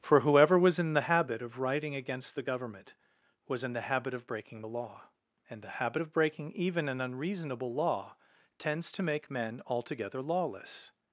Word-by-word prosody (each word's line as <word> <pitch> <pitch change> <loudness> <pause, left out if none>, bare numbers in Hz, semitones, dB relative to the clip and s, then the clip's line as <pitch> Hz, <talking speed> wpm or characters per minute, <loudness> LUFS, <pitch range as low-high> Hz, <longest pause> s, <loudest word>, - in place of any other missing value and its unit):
For 145 -2 +7
whoever 150 +5 +9
was 180 -1 +6
in 160 -3 +1
the 145 -2 +3
habit 170 -9 +3
of 120 +1 -10
writing 140 +3 -1
against 130 -1 -4
the - - -4
government 125 -6 -6 0.5
was 130 -1 -3
in 130 -2 -3
the 120 -1 -4
habit 130 -1 -1
of 125 -1 -7
breaking 110 0 -9
the 110 0 -10
law; 120 -1 -8 0.4
and 115 -2 -13
the 110 - -10
habit 140 +7 0
of 160 -1 -5
breaking 155 -1 +1
even 175 -6 -1
an 130 -1 -3
unreasonable 130 - -4
law - - -1 0.4
tends 155 +2 0
to 195 - -3
make 150 -2 -2
men 120 -3 -4
altogether 120 -1 -4
lawless. 165 +4 -3
135 Hz, 185 wpm, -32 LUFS, 120-155 Hz, 0.5 s, whoever